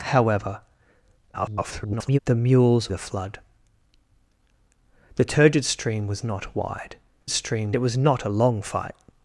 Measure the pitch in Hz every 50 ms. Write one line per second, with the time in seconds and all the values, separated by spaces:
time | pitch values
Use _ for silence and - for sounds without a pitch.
0 | - - - 131 117 110 107 101 - 98 98 - _ _ _ _ _ _ _ _
1 | _ _ _ _ _ _ - - 98 104 104 101 98 - - - - 104 101 117
2 | - - 135 139 _ - 123 117 117 127 131 127 123 120 120 117 104 - 95 85
3 | - - - 101 92 95 104 - _ _ _ _ _ _ _ _ _ _ _ _
4 | _ _ _ _ _ _ _ _ _ _ _ _ _ _ _ _ _ _ _ _
5 | _ _ - - 127 - - 151 147 156 147 151 131 - - - - 120 110 107
6 | 104 101 101 - - 117 101 92 - - - - 90 92 - - - - - _
7 | _ _ _ _ _ - - - - - 120 110 107 104 110 123 127 123 113 127
8 | 135 151 131 - - 104 101 104 120 127 117 104 - - - 92 - - - _
9 | _ - _ _